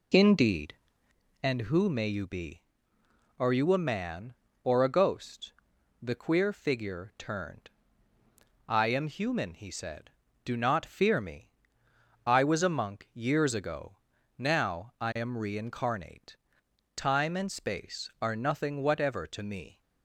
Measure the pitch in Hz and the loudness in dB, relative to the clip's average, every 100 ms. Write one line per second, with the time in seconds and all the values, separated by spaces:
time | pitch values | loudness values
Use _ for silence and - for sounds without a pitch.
0 | _ 190 208 202 117 82 73 - _ _ | _ 8 8 8 4 2 -6 -16 _ _
1 | _ _ _ _ 135 127 104 160 202 127 | _ _ _ _ -2 -2 0 2 2 0
2 | 107 101 95 92 80 78 _ _ _ _ | -2 -2 -4 -6 -8 -12 _ _ _ _
3 | _ _ _ - 127 127 151 190 156 104 | _ _ _ -2 2 4 4 2 2 -2
4 | 87 85 117 - _ _ 131 123 131 170 | -4 -8 -12 -18 _ _ 0 4 4 4
5 | 185 - - - - _ _ _ _ _ | 2 0 -12 -18 -20 _ _ _ _ _
6 | 120 117 - 165 202 202 - 123 101 87 | -6 -6 0 2 0 -2 -4 -2 -4 -8
7 | 101 - - 101 82 - - _ _ _ | -12 -14 -8 -6 -8 -12 -20 _ _ _
8 | _ _ _ _ _ _ - 110 113 131 | _ _ _ _ _ _ -2 2 2 0
9 | 151 - 220 233 101 82 98 - 90 76 | -4 -4 -4 -2 -6 -10 -12 -10 -10 -12
10 | - _ _ _ - 120 120 156 - - | -18 _ _ _ -6 0 2 0 -2 0
11 | 202 180 92 73 - _ _ _ _ _ | 2 2 -2 -12 -20 _ _ _ _ _
12 | _ _ - 127 143 160 180 147 104 98 | _ _ 4 6 6 2 2 0 -2 -6
13 | - 120 117 151 147 110 87 76 - _ | -16 -4 0 2 2 0 -4 -8 -12 _
14 | _ _ _ - 127 160 110 85 110 _ | _ _ _ -6 -2 0 -2 -4 -12 _
15 | 113 113 117 120 104 104 113 - 123 110 | -4 -2 -4 -4 -4 -4 -6 -4 -4 -4
16 | 78 - - - _ _ _ _ _ - | -8 -18 -20 -20 _ _ _ _ _ -4
17 | 143 139 156 180 196 - - 92 - - | 0 2 0 -2 -6 -6 -4 -6 -8 -14
18 | - _ 113 110 135 151 147 143 139 151 | -14 _ -4 0 -2 -2 -4 0 0 2
19 | 143 107 80 - 104 98 76 _ _ _ | 0 -2 -8 -8 -8 -8 -12 _ _ _